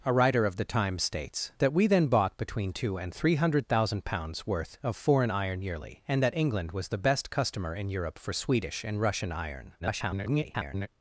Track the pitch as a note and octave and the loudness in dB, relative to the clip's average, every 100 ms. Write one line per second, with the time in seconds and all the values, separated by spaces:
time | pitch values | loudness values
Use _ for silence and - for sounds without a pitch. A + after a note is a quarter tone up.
0 | C3+ B2+ B2+ B2 G#2+ F2 G#2+ A#2+ G2 F#2 | 2 4 4 4 2 0 0 0 0 0
1 | - E2+ - - - _ C3+ D#3 G#3 F#3+ | -2 -4 -6 -8 -10 _ 2 4 4 6
2 | D3 A#2 F#2+ - - A2+ G2 - A2+ F#2 | 6 4 4 0 -4 -2 -4 -2 -4 -2
3 | F2+ - D#3 D#3 E3 D3 - A2+ A2 G#2 | -6 0 2 4 2 2 2 2 2 0
4 | - F#2 D#2+ E2+ - F2+ D#2+ - B2+ - | -2 -4 -4 -6 -2 -2 -4 -6 -6 -2
5 | - C#3 A#2+ G2 F#2+ F#2 G2 E2 A1 - | 2 4 4 0 -2 -4 -4 -6 -8 -12
6 | - C#3 B2+ E3 D#3 G#2+ E2 F#2+ - G2+ | -2 2 2 2 0 0 -2 -4 -4 0
7 | B2+ C3+ - - B2+ - E2+ F2 G2 F#2+ | 2 0 -2 -2 -2 -2 -4 -4 -4 -2
8 | E2+ - - - - B2 D#2 - A2+ G#2 | -4 -6 -6 -6 0 0 0 -8 -6 0
9 | A2 - F#2+ D#2+ D#2+ C2+ B1+ - G2 - | 0 0 -4 -4 -6 -10 -14 -6 -6 -4
10 | G#2+ G2 G2+ D3 - - C#2+ G2 G2 _ | -4 -4 -2 -2 -2 -6 -6 -6 -8 _